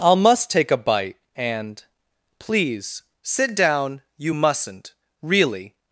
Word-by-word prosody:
I'll 175 +1 +7
must 235 +5 +5
take 160 - +2
a - - +5
bite 105 -5 -1 0.2
and" 110 -4 -6 0.6
"Please 145 - -2 0.2
sit 265 -3 0
down 140 -7 +1 0.2
you 160 +2 -3
mustn't, 145 -11 -2 0.3
really." 155 - +1
145 Hz, 120 wpm, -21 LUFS, -, 0.6 s, I'll